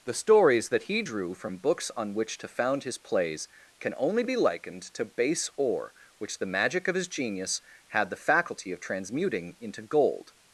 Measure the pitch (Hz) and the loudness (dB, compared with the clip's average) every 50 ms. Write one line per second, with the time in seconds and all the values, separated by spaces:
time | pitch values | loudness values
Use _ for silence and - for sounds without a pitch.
0 | _ 127 117 - - - 220 214 190 147 123 113 107 - 123 113 - - 196 226 | _ -4 -6 -2 6 8 8 10 10 8 6 6 4 2 0 0 2 2 -2 -2
1 | 220 160 113 104 92 85 92 - - 110 95 90 - 143 170 - - - - 120 | -2 -2 -4 -4 -4 -4 -6 -6 -8 -8 -8 -2 0 0 0 0 -2 -8 -6 -6
2 | 110 104 98 107 113 110 - - - - - - 120 127 139 139 - 131 113 - | -6 -4 -2 -2 -2 -2 -4 -12 -12 -8 -4 -2 0 0 0 -2 -4 -8 -10 -10
3 | - - 117 98 87 82 78 78 - - - - - - _ _ - 107 - - | -6 0 0 0 2 0 -2 -6 -10 -14 -16 -20 -20 -20 _ _ -6 -6 -2 0
4 | - 160 202 240 240 240 262 233 160 104 87 87 - 90 85 92 - - - - | -2 0 2 0 0 0 0 2 2 2 2 0 -8 -12 -12 -12 -14 -12 -6 -6
5 | 120 104 _ - 120 139 165 156 - - _ - 139 123 95 76 57 - - - | -6 -4 _ 0 0 2 2 -2 -4 -6 _ 0 0 0 0 -2 -4 -8 -14 -20
6 | - - _ _ 107 - - - 107 95 92 95 107 127 143 180 180 196 175 190 | -20 -20 _ _ -10 -10 -6 -6 -4 -2 0 2 2 2 0 0 -2 -2 -2 -2
7 | 180 180 - - 131 113 101 92 95 - - - - - - - _ _ - 110 | -4 -4 -6 -4 -4 -4 -4 -6 -4 -6 -6 -8 -8 -16 -20 -20 _ _ 0 0
8 | 104 92 98 - - - - 170 175 - 117 - - 95 90 - - - 101 95 | 0 0 -4 -4 2 4 4 4 2 0 -8 -8 -6 -8 -8 -8 -6 -6 -6 -6
9 | 95 95 113 151 190 185 120 92 85 87 85 _ 120 107 - - 110 - - 151 | -6 -4 -4 -2 -2 0 -2 -4 -6 -8 -12 _ -12 -12 -12 -12 -8 2 4 4
10 | 135 95 62 50 - - _ _ _ _ | 4 4 2 -2 -12 -18 _ _ _ _